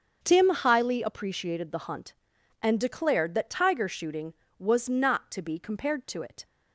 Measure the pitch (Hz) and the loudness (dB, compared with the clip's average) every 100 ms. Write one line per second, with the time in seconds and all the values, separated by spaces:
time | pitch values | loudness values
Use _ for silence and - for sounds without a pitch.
0 | _ _ - 359 381 311 254 233 240 247 | _ _ 4 6 6 4 4 4 2 -2
1 | 214 - 196 185 175 170 165 156 - 151 | -4 -6 -6 -6 -6 -6 -6 -8 -8 -10
2 | - _ _ _ _ _ 226 226 247 - | -10 _ _ _ _ _ 0 0 0 0
3 | 320 208 165 175 - - 370 294 190 - | 0 2 0 -2 -4 0 0 2 -4 -4
4 | 160 156 160 - _ _ 190 240 247 254 | -6 -6 -8 -14 _ _ 0 2 2 0
5 | 269 233 _ - 160 165 - 214 294 302 | 2 0 _ -8 -6 -8 -6 -6 -4 -4
6 | - 180 123 - - _ _ | -6 -10 -10 -14 -20 _ _